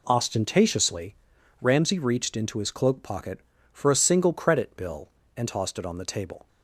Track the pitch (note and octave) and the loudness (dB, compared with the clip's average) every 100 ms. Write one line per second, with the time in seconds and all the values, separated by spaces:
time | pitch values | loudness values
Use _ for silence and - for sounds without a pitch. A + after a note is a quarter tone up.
0 | - B2 - A#2 G#2+ F#3 A3 G#2+ - E2+ | 2 0 2 -2 2 4 4 2 -2 -4
1 | F2+ _ _ _ _ _ B2 C#3 E3 F#3+ | -12 _ _ _ _ _ 2 4 2 0
2 | B2+ B2 - A2+ A2 A2 G2+ - C3 C3 | 0 0 -2 -6 -6 -4 -6 0 0 0
3 | - G2 - F#2 _ _ _ - C#3+ C3+ | -8 -10 -8 -12 _ _ _ -2 2 4
4 | - F3+ F3 D#3+ - D3+ G#2 - F2+ D2 | 4 4 2 2 2 2 -2 -8 -10 -10
5 | - _ _ - A#2 G#2 F#2+ - F2+ F2 | -14 _ _ -8 -6 -4 -6 -6 -8 -8
6 | F#2+ A2 F2+ F2+ _ _ | -8 -8 -8 -12 _ _